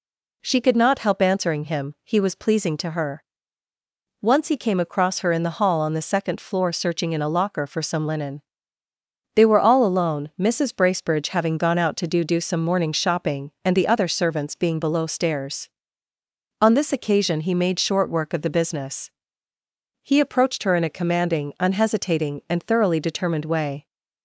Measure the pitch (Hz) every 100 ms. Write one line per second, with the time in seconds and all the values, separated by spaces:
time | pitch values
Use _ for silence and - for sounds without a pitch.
0 | _ _ _ _ - 254 254 233 240 277
1 | 214 190 185 190 170 151 151 151 139 -
2 | _ 214 190 - - 214 180 151 175 165
3 | 151 143 _ _ _ _ _ _ _ _
4 | _ _ 208 285 - 294 226 185 170 -
5 | 185 - 180 165 170 160 202 165 156 160
6 | - 196 - 160 - 185 180 165 175 165
7 | 165 160 151 165 202 - 143 165 151 160
8 | 156 156 143 143 _ _ _ _ _ _
9 | _ _ _ - 220 214 214 262 214 180
10 | 170 151 147 - 202 - 277 - 185 185
11 | - 156 - 185 165 160 170 170 165 -
12 | 160 170 160 170 - 165 165 180 160 156
13 | 185 175 - 143 139 _ 185 185 - 226
14 | 180 - 170 156 147 - 175 160 160 165
15 | 160 - 165 147 139 - - _ _ _
16 | _ _ _ _ _ _ 220 233 302 254
17 | - 202 196 156 160 180 180 180 - 196
18 | 180 165 156 160 156 165 170 151 135 -
19 | - _ _ _ _ _ _ _ _ _
20 | - 277 277 - 262 - 202 175 160 -
21 | 170 175 175 160 143 - 185 190 220 214
22 | - 160 151 143 _ 175 - 226 202 165
23 | 160 - 175 160 151 160 151 143 _ _
24 | _ _